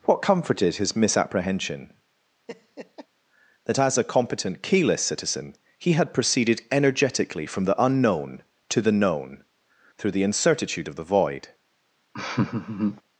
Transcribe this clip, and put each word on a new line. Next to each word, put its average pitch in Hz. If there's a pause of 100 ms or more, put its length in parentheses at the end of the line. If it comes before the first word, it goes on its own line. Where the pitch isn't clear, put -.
What 170
comforted 120
his 101
misapprehension? 95 (1700)
That 117
as 135
a 113
competent 113
keyless 147
citizen - (220)
he 175
had 160
proceeded 117
energetically 131
from 95
the 95
unknown 104 (260)
to 120
the 107
known 76 (520)
through 104
the 95
incertitude 101
of 71
the 82
void. 78 (1700)